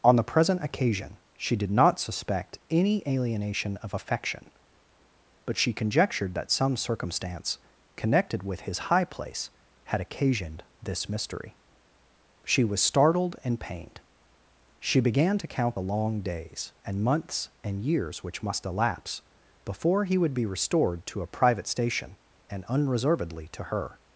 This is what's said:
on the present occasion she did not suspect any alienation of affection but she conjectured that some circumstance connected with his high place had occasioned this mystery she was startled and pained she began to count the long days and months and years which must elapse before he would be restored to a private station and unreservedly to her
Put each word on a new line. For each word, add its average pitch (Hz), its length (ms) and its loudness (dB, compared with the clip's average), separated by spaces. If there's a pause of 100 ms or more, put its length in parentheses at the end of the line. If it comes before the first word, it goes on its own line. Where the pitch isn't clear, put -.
on 123 120 10
the 117 80 4
present 175 400 2
occasion 113 540 -2 (200)
she - 180 -2
did 101 140 0
not 123 300 6
suspect - 580 -6 (140)
any 190 360 2
alienation 107 760 -2
of 101 100 -6
affection - 560 -4 (960)
but 117 120 -2
she - 180 0
conjectured 107 580 2
that 82 160 -4
some 135 260 2
circumstance 90 840 -6 (360)
connected 117 460 0
with 95 200 -6
his - 280 -6
high 180 160 4
place - 460 -10 (320)
had 101 180 -2
occasioned 98 640 -2 (180)
this - 260 -6
mystery - 480 -8 (880)
she - 200 2
was 104 180 0
startled 170 600 4
and 120 160 -2
pained - 420 -10 (760)
she - 200 2
began 135 380 4
to 175 100 -4
count 120 300 0
the 95 60 -4
long 107 400 0
days 85 500 -6 (160)
and 101 160 -2
months 143 460 0 (120)
and 98 220 -4
years 123 400 -2
which 87 200 -8
must 101 220 -4
elapse 98 580 -2 (420)
before 180 400 0
he 185 120 2
would 160 180 2
be 120 100 2
restored 98 640 0
to 95 160 -4
a 82 40 -4
private 120 380 2
station - 520 -4 (340)
and 95 140 -6
unreservedly 123 840 0
to - 160 -10
her 92 360 -4 (160)